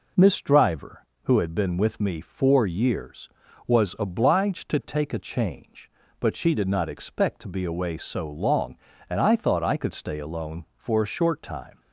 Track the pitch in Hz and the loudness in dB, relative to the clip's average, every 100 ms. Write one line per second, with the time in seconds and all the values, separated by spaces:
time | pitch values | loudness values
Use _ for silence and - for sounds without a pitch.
0 | _ - 196 - - 143 110 78 - - | _ 6 6 4 4 6 6 0 -8 -20
1 | _ _ - 120 82 82 95 87 107 - | _ _ 2 2 2 0 0 2 0 0
2 | 101 82 - - 135 139 104 85 123 85 | -4 -4 -10 0 2 4 2 0 0 -2
3 | 64 - - _ _ - - 117 104 - | -6 -18 -20 _ _ -18 0 2 2 -2
4 | 98 90 127 180 202 185 - 147 - 151 | -4 2 2 4 0 -4 -4 -4 -2 -4
5 | 147 113 - - 104 73 - - - _ | -2 -6 -4 -2 -2 -4 -18 -20 -20 _
6 | _ _ 117 - 170 139 95 98 78 73 | _ _ -2 0 0 0 0 0 -2 -6
7 | - - 196 _ 104 92 90 85 90 80 | -12 -2 -2 _ -8 -4 -4 -2 -4 -4
8 | - 104 80 76 107 143 65 65 _ _ | -8 -8 -8 -4 -2 0 -2 -12 _ _
9 | - 90 156 233 - 87 85 143 101 - | -6 -2 0 2 2 0 0 -2 -4 -6
10 | - 76 73 82 80 80 78 _ - 110 | -8 -6 -6 -6 -6 -8 -12 _ -2 0
11 | 104 - 170 156 - 69 58 _ _ | 0 0 -2 -2 -8 -10 -12 _ _